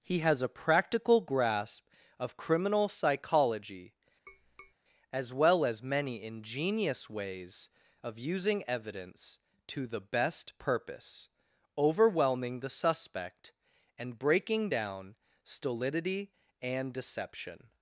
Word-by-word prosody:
He 180 -1 -1
has 155 -5 +4
a 130 - 0
practical 230 +8 +4
grasp 115 - 0 0.3
of - - -6
criminal 200 +6 +2
psychology, 115 - +1 1.2
as 130 -1 -4
well 160 +5 +6
as 115 -2 -1
many 135 -3 -2
ingenious 125 - -2
ways 95 -4 -6 0.3
of 115 -1 -9
using 190 - 0
evidence 110 -7 -6 0.3
to 135 -3 -4
the 115 - -7
best 100 - 0
purpose, - - -3 0.5
overwhelming 145 - +4
the 135 +1 -6
suspect, 150 - 0 0.5
and 120 -1 -9
breaking 200 - +2
down 100 - -4 0.3
stolidity 165 +11 -2 0.3
and 130 +1 -3
deception. 130 -1 -5
130 Hz, 100 wpm, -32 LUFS, 115-165 Hz, 1.2 s, well